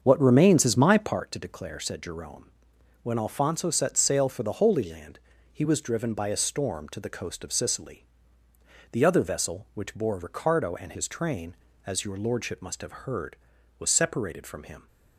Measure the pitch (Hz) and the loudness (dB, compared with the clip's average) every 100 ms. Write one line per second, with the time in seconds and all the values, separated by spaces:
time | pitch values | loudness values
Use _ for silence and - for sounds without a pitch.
0 | 127 139 131 123 196 165 127 120 151 214 | 6 6 8 8 8 8 4 4 6 4
1 | - 92 - - 92 - 90 78 - 82 | 2 -6 -6 -10 -12 -10 -10 -8 -8 -8
2 | 87 82 78 65 - _ _ _ _ _ | -8 -10 -12 -16 -20 _ _ _ _ _
3 | 117 117 110 - 143 160 180 - 135 - | -4 -2 -2 0 0 0 -2 0 0 2
4 | - 139 135 - 107 - 220 175 90 80 | 2 2 2 0 -4 2 4 4 -2 -8
5 | 76 - _ _ _ - 151 156 - 113 | -16 -20 _ _ _ -4 2 2 2 -2
6 | 117 107 104 101 - - 135 80 76 - | 0 -2 -2 -2 -2 -2 -4 -4 -10 -12
7 | - - 87 - - - 120 - 78 - | -12 -10 -10 -10 -6 -2 -2 -4 -8 -20
8 | _ _ _ _ _ _ _ - _ 117 | _ _ _ _ _ _ _ -20 _ 2
9 | 156 175 101 87 - 87 - - 101 104 | 4 4 0 -2 -4 -6 -10 -10 -10 -4
10 | 110 95 85 - 160 165 92 87 90 90 | -4 -2 -8 -2 0 0 0 -6 -10 -8
11 | - - 165 107 82 - _ _ - 92 | -8 -4 -4 -4 -8 -16 _ _ -6 -6
12 | 104 95 110 120 - - 90 - 82 - | -4 -4 -2 -2 -4 -10 -10 -10 -10 -12
13 | - 113 73 - _ _ _ _ 85 - | -8 -6 -8 -14 _ _ _ _ 0 2
14 | 165 156 95 71 - 73 - 76 _ _ | 2 0 -6 -8 -14 -14 -14 -18 _ _
15 | _ | _